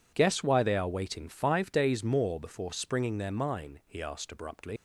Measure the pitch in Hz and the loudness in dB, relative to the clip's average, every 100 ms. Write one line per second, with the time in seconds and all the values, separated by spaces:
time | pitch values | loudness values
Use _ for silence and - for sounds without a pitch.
0 | _ - 170 - 147 131 107 101 90 92 | _ 4 4 4 4 4 6 2 2 -2
1 | 95 - 82 - 135 165 190 151 139 120 | -4 -6 -10 -2 2 2 2 2 2 2
2 | 110 135 104 82 - - 90 - - 127 | 2 2 2 -2 -6 -6 -6 -6 -2 0
3 | 123 104 98 104 143 107 73 71 _ 82 | 0 -2 -2 -2 -2 -4 -8 -14 _ -8
4 | 78 73 - - 78 78 90 101 | -6 -8 -10 -10 -10 -10 -10 -8